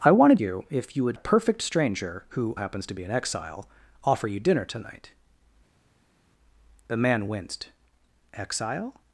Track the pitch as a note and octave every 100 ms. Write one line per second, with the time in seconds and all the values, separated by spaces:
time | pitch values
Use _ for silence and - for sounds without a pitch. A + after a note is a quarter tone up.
0 | D3 G#3 C#4+ C4 G2 F#2 - C3+ - C#3
1 | A#2+ - - A3 - A3 - E3 C#3 F#2+
2 | F2+ F2+ - - A2 - G2 G2+ - F#2
3 | F2+ B2 - F#2+ D#2+ D#2 - _ - _
4 | - C3 A2 G2+ A#2+ D#3+ F#2 A#2 G2 -
5 | - _ _ _ _ _ _ _ _ _
6 | _ _ _ _ _ _ _ _ - A#2
7 | B2 A#2 G2+ G#2 - - - _ _ _
8 | _ _ _ - G2 - A2+ D3 A#3 -
9 | _